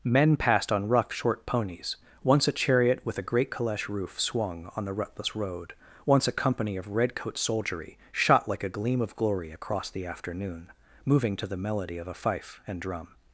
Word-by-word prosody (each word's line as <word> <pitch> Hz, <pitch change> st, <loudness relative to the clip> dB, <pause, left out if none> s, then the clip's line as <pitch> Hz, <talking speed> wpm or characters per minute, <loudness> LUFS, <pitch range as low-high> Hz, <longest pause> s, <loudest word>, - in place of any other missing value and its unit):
Men 140 Hz, +5 st, +6 dB
passed 140 Hz, -, +3 dB
on 100 Hz, -1 st, +1 dB
rough 120 Hz, -1 st, +3 dB
short -, -, -1 dB
ponies; 100 Hz, -8 st, -2 dB, 0.3 s
once 135 Hz, +2 st, +6 dB
a -, -, +5 dB
chariot 125 Hz, -2 st, +4 dB
with -, -, -4 dB
a -, -, -1 dB
great 120 Hz, +3 st, +1 dB
caleche 115 Hz, -4 st, -2 dB
roof 100 Hz, -3 st, -6 dB
swung 90 Hz, -7 st, -1 dB
on 110 Hz, -, -3 dB
the 95 Hz, -, -4 dB
rutless 105 Hz, +1 st, -4 dB
road, 90 Hz, -5 st, -6 dB, 0.3 s
once 140 Hz, -1 st, +6 dB
a -, -, +2 dB
company 110 Hz, -7 st, 0 dB
of 95 Hz, -, -8 dB
red 115 Hz, +4 st, +1 dB
coat -, -, -6 dB
soldiery 110 Hz, -1 st, -2 dB
shot -, -, +6 dB
like -, -, -4 dB
a 100 Hz, -, -1 dB
gleam 120 Hz, +6 st, -1 dB
of 110 Hz, -, -4 dB
glory 100 Hz, -8 st, -1 dB
across 80 Hz, -, -5 dB
the 95 Hz, -1 st, -7 dB
afternoon, 90 Hz, 0 st, -8 dB, 0.3 s
moving 125 Hz, -8 st, +3 dB
to -, -, -4 dB
the 95 Hz, -, -6 dB
melody 95 Hz, -3 st, -4 dB
of 85 Hz, +1 st, -9 dB
a 90 Hz, -, -7 dB
fife -, -, -4 dB
and 85 Hz, -, -7 dB
drum. 85 Hz, -2 st, -7 dB
105 Hz, 200 wpm, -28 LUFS, 90-120 Hz, 0.3 s, Men